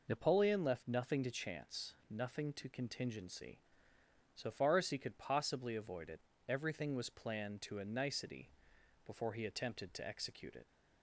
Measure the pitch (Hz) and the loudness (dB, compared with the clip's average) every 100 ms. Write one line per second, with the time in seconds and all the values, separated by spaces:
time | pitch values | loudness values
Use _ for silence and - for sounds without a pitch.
0 | - 113 - 190 202 202 151 123 - 123 | -2 4 6 8 8 6 4 2 2 0
1 | 127 143 123 - - 82 - - - - | 2 0 0 -2 -4 -6 -6 -8 -8 -12
2 | - 107 123 - 147 - 131 - 123 - | -10 -4 -2 -2 -4 -4 -8 -4 -6 -2
3 | 127 107 90 - 62 - _ - - - | -2 -2 -8 -10 -12 -14 _ -20 -20 -20
4 | _ _ _ - 113 - 139 180 - 139 | _ _ _ -8 -8 2 6 6 4 -2
5 | 120 - - 139 147 131 123 110 104 87 | -4 -8 0 2 2 -2 -2 -4 -4 -6
6 | 78 80 _ _ - 135 160 151 147 131 | -6 -10 _ _ -2 0 0 0 0 0
7 | 117 - 113 107 104 104 - 104 98 117 | -2 -6 -4 -2 -2 -6 -6 -6 -2 -2
8 | 139 - - 67 - - - - - _ | 0 -2 -6 -12 -14 -20 -20 -20 -20 _
9 | - - 117 107 110 - 123 107 92 - | -14 -4 -2 -2 -4 -2 -4 -4 -8 -8
10 | - - - - 69 60 - _ _ _ | -8 -6 -8 -8 -12 -12 -18 _ _ _